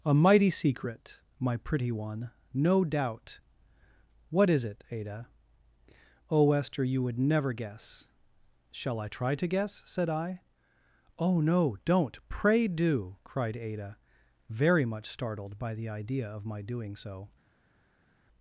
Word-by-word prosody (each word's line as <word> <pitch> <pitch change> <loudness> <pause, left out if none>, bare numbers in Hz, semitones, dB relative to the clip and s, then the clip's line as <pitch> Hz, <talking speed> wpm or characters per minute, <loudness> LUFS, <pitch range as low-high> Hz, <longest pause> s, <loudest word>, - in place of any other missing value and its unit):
A 150 - +3
mighty 195 +6 +8
secret, 130 -8 -2 0.2
my 125 -2 0
pretty 125 -2 -2
one, 110 +2 -6 0.2
no 180 +7 +5
doubt! 135 -8 -3 0.9
"What 195 +3 +6
is 145 -8 +4
it, 105 0 -10
Ada?" 110 0 -8 1.0
"Oh, 150 -1 +6
Esther, 145 -1 -1
you 130 0 0
would 125 -1 -3
never 140 -1 +2
guess!" 110 -3 -9 0.6
"Shall 115 - -4
I 105 - -5
try 125 +6 -2
to 145 - -2
guess?" 195 +3 -1
said 175 -3 -1
I. 170 +4 -4 0.8
"Oh, 170 0 +3
no! 155 - +3
Don't! 170 - +3
Pray 225 +2 +4
do!" 155 - 0
cried 120 -4 -4
Ada, 105 -3 -9 0.5
very 150 +6 +4
much 110 -2 -6
startled 105 -5 -7
by 115 -2 -5
the 115 0 -7
idea 110 +4 -5
of 105 0 -11
my 105 -2 -7
doing 105 -1 -7
so. 100 -1 -11
125 Hz, 135 wpm, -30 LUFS, 110-160 Hz, 1.0 s, mighty